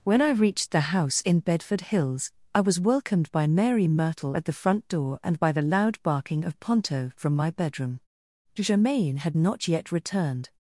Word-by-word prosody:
When 210 Hz, +4 st, +4 dB
I 295 Hz, +1 st, +4 dB
reached 215 Hz, -6 st, +2 dB
the 170 Hz, -, +3 dB
house 155 Hz, -3 st, +1 dB
in 175 Hz, -3 st, +3 dB
Bedford 175 Hz, +4 st, -1 dB
Hills, 155 Hz, -10 st, -2 dB, 0.2 s
I 205 Hz, -, +6 dB
was 195 Hz, -3 st, +2 dB
welcomed 210 Hz, -, +1 dB
by 155 Hz, -2 st, +1 dB
Mary 205 Hz, +5 st, +3 dB
Myrtle 160 Hz, -2 st, 0 dB
at 165 Hz, +1 st, -3 dB
the 165 Hz, -, -1 dB
front 190 Hz, +8 st, 0 dB
door 140 Hz, -6 st, -3 dB
and 170 Hz, -3 st, -2 dB
by 160 Hz, -1 st, +3 dB
the 155 Hz, -1 st, -1 dB
loud 200 Hz, +8 st, +2 dB
barking 155 Hz, 0 st, -1 dB
of 170 Hz, -2 st, -7 dB
Ponto 150 Hz, -, -1 dB
from 150 Hz, -1 st, -1 dB
my 155 Hz, +2 st, +1 dB
bedroom. 140 Hz, -7 st, -5 dB, 0.6 s
Germaine 210 Hz, -, +2 dB
had 165 Hz, +3 st, -4 dB
not 175 Hz, +4 st, 0 dB
yet 165 Hz, +1 st, -2 dB
returned. 160 Hz, -7 st, -3 dB
170 Hz, 185 wpm, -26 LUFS, 150-200 Hz, 0.6 s, I